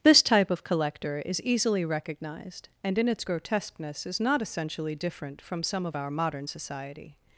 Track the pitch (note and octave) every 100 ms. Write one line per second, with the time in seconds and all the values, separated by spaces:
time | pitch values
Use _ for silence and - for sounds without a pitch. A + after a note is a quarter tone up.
0 | D4+ D4+ - G#3+ F#3+ F3+ - E3 D3+ -
1 | D3+ D3 - F#3 B3 A#3+ A#3 G3 E3 D#3
2 | D#3+ D3 D#3 E3 F#3 - - _ G3 F#3+
3 | A#3+ A3 - E3 - G#3 - - D3+ D3
4 | F3+ F3+ A3+ C#4+ A3 - D#3 - D#3 D#3
5 | F3 - C#3+ C#3+ - E3+ E3 F#3+ F3 D3
6 | C#3+ D3 E3 C#3+ C#3+ D#3 - C#3 C#3 D3+
7 | - - _